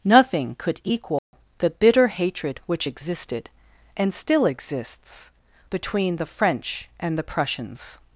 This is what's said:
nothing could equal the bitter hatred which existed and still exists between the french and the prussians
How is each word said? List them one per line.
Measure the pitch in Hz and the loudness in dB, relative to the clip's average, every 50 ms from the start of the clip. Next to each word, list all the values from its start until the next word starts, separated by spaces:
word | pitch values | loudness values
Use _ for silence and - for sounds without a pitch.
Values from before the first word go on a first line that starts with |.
| _ | _
nothing | 196 220 254 254 - - 156 127 117 120 | 8 8 8 8 6 0 -4 -4 -4 -8
could | - - 175 160 - _ | -4 -4 -4 -4 -2 _
equal | 214 233 226 - - 165 139 _ _ - _ _ _ _ _ | -4 -4 -4 -2 -4 -4 -4 _ _ -20 _ _ _ _ _
the | - 165 | -2 -2
bitter | - _ 208 226 226 254 254 | 2 _ 4 6 8 6 4
hatred | 226 - - 175 185 - - - 147 135 - _ | 4 2 -2 -2 -2 -2 -4 -6 -6 -6 -8 _
which | - 170 160 - | -4 -4 -2 -2
existed | 143 127 - 143 165 175 - - - 127 113 - - _ _ _ _ _ _ _ - - | -6 -6 -8 -8 -8 -6 -8 -6 -8 -8 -8 -8 -12 _ _ _ _ _ _ _ -12 -4
and | - 196 196 190 | -2 -2 -2 -2
still | - - - 311 311 254 | -4 0 2 4 4 4
exists | 160 127 - - - 147 127 110 - - _ _ - - - - - _ _ _ _ _ _ _ _ | 2 0 -2 -8 -6 -6 -6 -6 -8 -14 _ _ -20 -20 -20 -20 -20 _ _ _ _ _ _ _ _
between | - 180 - - - 202 190 185 175 | -6 -6 -4 -2 -2 0 0 0 0
the | 160 165 | -2 -6
french | - - - 220 185 143 113 - - - - - - _ - | -8 -2 0 2 2 2 0 -6 -8 -10 -10 -12 -16 _ -8
and | - 170 160 | -4 -4 -2
the | 156 156 | -4 -4
prussians | - - - 143 - - - 120 104 107 - - - - - _ _ _ | -4 -4 -2 -2 -2 -4 -6 -8 -10 -12 -14 -16 -18 -18 -20 _ _ _